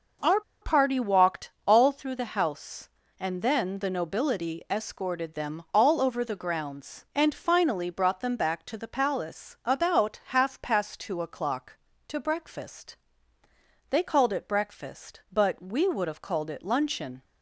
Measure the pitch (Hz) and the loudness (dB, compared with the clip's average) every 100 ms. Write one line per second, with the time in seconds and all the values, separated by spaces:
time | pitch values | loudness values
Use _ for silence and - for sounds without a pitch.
0 | _ _ 285 403 - _ - 294 269 254 | _ _ 2 2 -2 _ 0 2 4 0
1 | 208 190 185 - - _ - 220 269 277 | 2 6 6 4 -18 _ 6 6 6 2
2 | 269 254 233 214 165 143 - - - _ | -6 -6 -4 0 0 -2 -14 -18 -20 _
3 | _ _ 190 185 220 285 185 196 190 185 | _ _ -6 -2 0 0 -2 -4 -2 -2
4 | 165 202 302 202 170 165 - 208 - - | -2 -2 -2 -2 -4 -8 -4 -6 -6 -6
5 | 185 170 165 156 151 160 - 208 254 320 | -4 -4 -6 -6 -6 -8 0 4 4 4
6 | 262 240 240 196 175 165 147 139 - - | 0 -2 -6 -4 -4 -4 -4 -10 -16 -20
7 | _ - 302 - - 349 330 190 175 175 | _ 0 0 0 0 2 2 0 -4 0
8 | 185 190 247 240 160 165 - 214 226 - | 0 2 -4 0 -2 -2 -8 -12 -8 -2
9 | 277 269 160 - - - - 262 339 330 | 0 0 -6 -10 -20 -10 -2 0 2 2
10 | 214 - - 254 262 - - 214 202 - | 2 -4 -2 0 0 -4 -2 0 -2 -12
11 | - 175 165 - 147 131 - - _ _ | -8 -6 -6 -4 -4 -4 -8 -20 _ _
12 | - 302 302 330 330 - - - - - | -8 -6 -4 -4 -6 -12 -12 -16 -20 -20
13 | _ _ _ _ _ _ _ _ _ 294 | _ _ _ _ _ _ _ _ _ -2
14 | 359 285 240 190 - 202 208 - 135 139 | 2 2 2 0 -2 -2 -2 -8 -14 -14
15 | - - _ 202 196 - 185 233 381 247 | -20 -20 _ 0 0 0 -6 0 0 0
16 | 170 156 - 165 156 151 185 254 294 - | -4 -6 -4 -4 -4 -8 -2 0 0 -4
17 | 135 127 _ _ | -8 -10 _ _